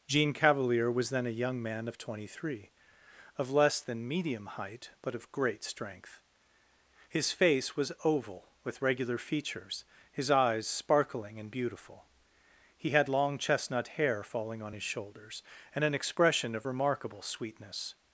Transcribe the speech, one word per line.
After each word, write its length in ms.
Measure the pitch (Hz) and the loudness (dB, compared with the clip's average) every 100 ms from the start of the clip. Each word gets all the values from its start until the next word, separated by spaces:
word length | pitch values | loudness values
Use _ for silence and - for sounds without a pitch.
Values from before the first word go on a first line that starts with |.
| - | 2
Jean 260 | 143 151 | 4 4
Cavalier 580 | 131 156 139 127 120 120 | 6 6 6 4 4 4
was 180 | 120 117 | 2 0
then 160 | 131 | 0
a 120 | 123 113 | -2 -2
young 240 | 123 127 | -2 -2
man 260 | 113 110 117 | -4 -4 -6
of 100 | - | -8
twenty 300 | - 107 104 | -10 -8 -10
three, 440 | - 165 117 98 _ _ _ - - - - | -8 -8 -8 -12 _ _ _ -20 -20 -12 -6
of 140 | 127 | 2
less 280 | 143 147 - | 6 6 4
than 280 | - 113 120 | -4 -6 -2
medium 380 | 170 165 113 | -2 -2 -4
height, 440 | 101 - 98 113 - _ | -6 -8 -10 -10 -16 _
but 140 | 139 | -8
of 160 | 117 - | -8 -8
great 320 | - 127 104 | 0 0 0
strength. 580 | - - 107 92 - - _ _ _ _ _ _ _ _ - | -10 -8 -10 -10 -18 -20 _ _ _ _ _ _ _ _ -4
His 240 | 165 - | 0 0
face 460 | - 180 135 - - | 4 6 6 0 -2
was 140 | 139 170 | -2 0
oval, 440 | 160 151 107 92 - _ | 2 2 -2 -14 -16 _
with 200 | 127 - | -8 0
regular 360 | 131 131 123 120 | 0 0 -2 -4
features, 680 | - 151 - - 98 - - - _ | -2 -4 -4 -10 -10 -12 -12 -20 _
his 200 | - 131 | -6 4
eyes 360 | 135 127 110 107 | 4 4 2 -2
sparkling 720 | - - 147 143 123 104 107 | -6 2 4 4 -4 -8 -12
and 120 | 107 | -8
beautiful; 540 | 127 120 98 - - _ _ _ _ _ _ _ _ | -4 -4 -4 -16 -20 _ _ _ _ _ _ _ _
he 140 | 156 | 2
had 180 | 147 139 | 2 4
long 280 | 135 143 143 | 2 2 0
chestnut 520 | - 139 - 123 - - | 0 0 0 -4 -4 -2
hair 240 | 147 107 | 0 0
falling 400 | 101 120 110 113 | -4 -6 -6 -8
on 120 | 107 | -10
his 100 | 104 | -8
shoulders, 600 | - 120 101 101 107 - - - - | -8 -8 -10 -16 -16 -16 -16 -20 -10
and 80 | 147 | -2
an 120 | 151 | 0
expression 600 | 143 - - 170 151 120 | 0 -2 4 4 4 -2
of 120 | 113 | -4
remarkable 560 | 135 127 143 135 110 104 | -6 0 0 0 -6 -10
sweetness. 760 | - - 110 110 104 - - - _ | -10 -8 -10 -10 -12 -10 -10 -14 _